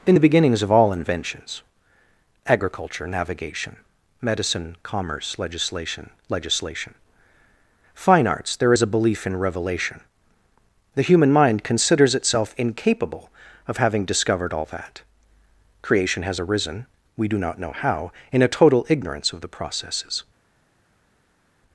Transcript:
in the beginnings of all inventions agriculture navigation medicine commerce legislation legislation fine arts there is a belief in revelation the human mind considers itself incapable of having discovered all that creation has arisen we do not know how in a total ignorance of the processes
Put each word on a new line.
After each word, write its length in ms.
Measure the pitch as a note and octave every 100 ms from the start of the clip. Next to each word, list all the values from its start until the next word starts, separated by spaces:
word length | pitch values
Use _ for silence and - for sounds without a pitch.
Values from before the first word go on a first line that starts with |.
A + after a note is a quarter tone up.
| -
in 80 |
the 80 | F3+
beginnings 420 | D#3 E3 D3 A2
of 80 | G2+
all 220 | A2 G#2+
inventions 680 | F2+ D#2+ F2 - - - - _ _ _ _ _ _ _ _ -
agriculture 580 | A#2 F#2+ - D#2+ -
navigation 720 | D#2+ F#2+ F2 E2+ D#2+ D2 - - _ _ _ _
medicine 560 | A#2+ A2 G2+ F#2+ E2 E2+
commerce 540 | - G2+ F2+ D2 - -
legislation 720 | F2 E2 - F2+ D#2+ - D#2 _ _
legislation 680 | F#2+ E2+ - E2+ - - _ _ _ _ _ _ _ _ _ _
fine 320 | - - F3+
arts 300 | A2+ D2+ -
there 180 | - B2
is 120 | A#2+
a 100 | A2+
belief 320 | A2 A2+ G#2
in 120 | F#2+ F#2
revelation 640 | F#2+ F2+ F2+ F2 - - _ _ _ _ _ _ _ _ _ -
the 120 | C3+
human 240 | F3 C#3
mind 320 | D3 C#3 G#2+
considers 500 | - A#2 - D#3+ C3+
itself 380 | B2+ - A#2+ G#2+ -
incapable 720 | A#2+ A2 A3 A3+ E2 - - _ - - -
of 120 | A#2+
having 260 | A#2 G#2+
discovered 480 | F#2+ F#2+ - F#2 F2
all 160 | D#2+ D#2
that 300 | F2 - - _ _ _ _ _ _ _ _
creation 440 | - G#2+ F#2 -
has 160 | F#2 F2+
arisen 480 | F2 G#2 D#2+ F#2 B2+ _ _
we 140 | - G#2+
do 80 | G#2+
not 240 | E2+ -
know 100 | E2+
how 400 | - C#3 E2 E2 - -
in 100 | B2+
a 60 | B2+
total 360 | - D#3+ B2+ -
ignorance 420 | D#3 F2 D2 -
of 80 | F2
the 160 | F2
processes 720 | - D#2 - F2 - - - - _ _ _ _ _ _ _ _ _ _ _ _ _ _